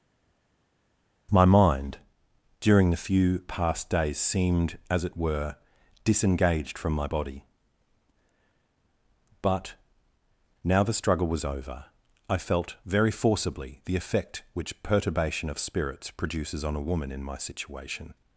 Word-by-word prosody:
"My 90 -2 +9
mind, 85 -9 +6 0.6
during 100 -4 +7
the 85 - +2
few 90 +1 +2
past 85 -1 -3
days, 80 -5 0
seemed, 85 -3 +1
as 90 -1 +1
it 90 - -5
were, 75 -3 -2 0.5
disengaged 90 - +2
from 80 - -2
my 75 -1 -1
body; 70 -2 -5 2.0
but, 95 -2 -1 0.9
now 95 +3 +4
the 115 - -1
struggle 90 -5 +2
was 80 -2 -2
over, 70 -2 -7 0.5
I - - +2
felt 85 -1 -2
very 105 +4 +3
forcibly 105 - -1
the 90 - -2
effect 90 - -3
which - - -7
perturbation 85 -6 0
of 70 - -8
spirits - - -4
produces 80 -1 -5
on 75 0 -3
a 75 -1 -5
woman 80 -6 -3
in 65 +1 -9
my 70 0 -8
situation. - - -8
85 Hz, 125 wpm, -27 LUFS, 75-95 Hz, 2.0 s, My